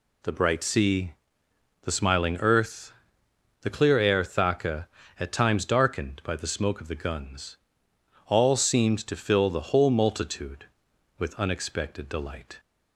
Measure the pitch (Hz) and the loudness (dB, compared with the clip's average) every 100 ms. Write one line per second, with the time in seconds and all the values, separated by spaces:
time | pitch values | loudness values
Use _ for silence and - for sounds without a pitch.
0 | _ _ - 82 87 85 - 120 104 95 | _ _ -8 2 2 2 0 2 4 2
1 | 90 - _ _ _ _ _ _ - - | -2 -12 _ _ _ _ _ _ -6 0
2 | 95 92 85 87 110 113 113 - - _ | 2 2 2 0 2 2 0 -10 -20 _
3 | _ _ _ _ _ _ 123 - 147 135 | _ _ _ _ _ _ -10 2 2 4
4 | 104 98 87 - 92 90 85 78 85 _ | 4 2 0 0 0 0 -4 -6 -10 _
5 | - - 90 - 117 107 - 120 131 - | -20 -10 -8 0 2 0 0 2 2 -2
6 | 69 69 - 82 82 - 101 101 80 78 | -10 -10 -8 -6 -6 -2 -2 -2 -8 -6
7 | 87 78 69 67 - - _ _ _ _ | -6 -6 -10 -16 -18 -20 _ _ _ _
8 | _ _ - 104 127 131 - 127 110 107 | _ _ 0 4 4 2 2 2 2 0
9 | - 95 - 101 98 82 80 135 139 117 | -4 -10 2 2 4 -2 0 2 4 4
10 | 107 - 85 - 69 69 - _ _ _ | 2 0 -8 -8 -10 -12 -20 _ _ _
11 | _ _ 85 - 98 92 - - 73 - | _ _ -6 -4 -4 -4 -6 -6 -8 -10
12 | 73 80 71 69 - - _ _ _ | -8 -8 -8 -12 -18 -20 _ _ _